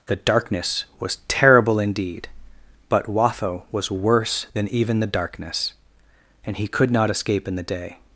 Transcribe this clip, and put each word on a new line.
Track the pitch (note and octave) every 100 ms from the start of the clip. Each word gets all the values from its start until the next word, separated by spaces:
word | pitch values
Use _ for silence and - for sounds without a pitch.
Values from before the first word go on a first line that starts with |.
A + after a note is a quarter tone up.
| -
The |
darkness | G2 - A2+ - F#2 - - - -
was | - - -
terrible | - C3+ B2 A2 G#2+
indeed, | G2+ G2+ F#2 E2+ - - - - - _ _
but | G#2+
Watho | - G#2 A#2 - G2 F2+ -
was | G#2+ -
worse | F#2+ G2+ A#2 A2 - -
than | - G#2
even | A#2+ A2+ A2
the | G#2+
darkness, | G2 F2 - E2 - - - _ _ _ _ _ _
and | - G2
he | G#2
could | - C3
not | A#2+ G#2+
escape | G2+ - G2+ -
in |
the | F#2
day. | F2 F2+ F2+ - _